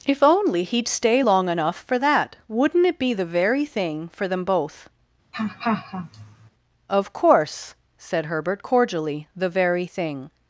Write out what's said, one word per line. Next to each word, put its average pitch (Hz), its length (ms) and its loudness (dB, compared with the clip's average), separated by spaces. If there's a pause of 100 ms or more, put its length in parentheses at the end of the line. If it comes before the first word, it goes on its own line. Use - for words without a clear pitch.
If 277 200 2
only 294 400 4
he'd 233 240 -2
stay 240 340 2
long 190 300 2
enough 170 400 -2
for 247 100 0
that. 262 380 0 (100)
Wouldn't 311 400 2
it 349 140 -2
be 254 140 0
the 190 100 -2
very 190 400 0
thing 165 460 -4
for 190 180 -6
them 180 160 -2
both!' 180 440 -2 (2000)
'Of 196 240 0
course,' - 640 2 (240)
said 160 280 -4
Herbert 165 360 -4
cordially, 156 720 0
'the 180 140 -2
very 180 380 0
thing. 151 440 -8 (200)